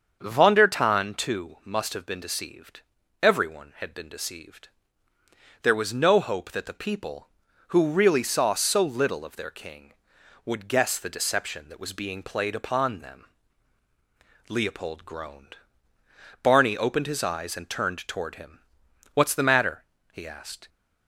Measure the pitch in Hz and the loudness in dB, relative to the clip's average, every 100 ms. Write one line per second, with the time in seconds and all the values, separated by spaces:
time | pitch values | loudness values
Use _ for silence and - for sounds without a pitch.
0 | _ _ 104 120 185 208 208 - 117 101 | _ _ -4 6 6 8 4 4 2 4
1 | 98 101 - 104 82 76 - 104 - 104 | 0 -6 -4 -4 -6 -16 -4 -4 -4 -8
2 | 87 92 87 - 80 - - - _ _ | -8 -10 -6 -8 -8 -18 -20 -20 _ _
3 | _ _ 202 - 82 78 73 - 87 82 | _ _ 2 4 -4 -6 -18 -12 -12 -12
4 | 80 - - 87 - - - _ _ _ | -14 -10 -10 -10 -18 -20 -20 _ _ _
5 | _ _ _ _ _ _ 120 110 101 120 | _ _ _ _ _ _ 2 2 0 2
6 | 165 202 139 98 - 101 98 - 208 208 | 4 4 2 -6 -4 -8 -8 -8 -6 -6
7 | 82 71 _ _ _ _ _ 175 156 165 | -8 -12 _ _ _ _ _ 2 4 4
8 | 208 143 113 - 120 98 - 208 170 117 | 4 4 0 0 2 2 0 2 0 0
9 | 139 80 78 - 78 - 87 73 71 _ | -2 -2 -10 -12 -12 -12 -18 -18 -20 _
10 | _ _ _ _ - 113 98 127 123 - | _ _ _ _ -6 -6 0 2 2 -2
11 | 92 85 - 101 - 87 76 80 92 95 | -8 -6 -2 -2 -4 -12 -14 -14 -12 -8
12 | 98 95 - 110 104 107 - 127 131 101 | -8 -8 -6 -4 -4 -4 -4 -2 -2 -4
13 | 67 67 _ _ _ _ _ _ _ _ | -16 -20 _ _ _ _ _ _ _ _
14 | _ _ _ _ _ 110 101 - 85 80 | _ _ _ _ _ -4 -4 -4 -10 -10
15 | - 80 76 71 69 - _ _ _ _ | -14 -12 -12 -16 _ -20 _ _ _ _
16 | _ _ - - 123 135 127 104 123 151 | _ _ -20 0 6 8 6 2 0 -2
17 | 143 147 92 82 87 - 85 - 98 90 | -4 -4 -4 -4 -8 -10 -10 -4 -4 -4
18 | - - 82 - 76 76 _ _ _ _ | -10 -8 -10 -12 -20 -20 _ _ _ _
19 | _ - 147 - 135 131 107 - _ _ | _ 0 2 2 4 4 4 -6 _ _
20 | _ - 82 73 - - - _ _ _ | _ -16 -14 -14 -16 -18 -20 _ _ _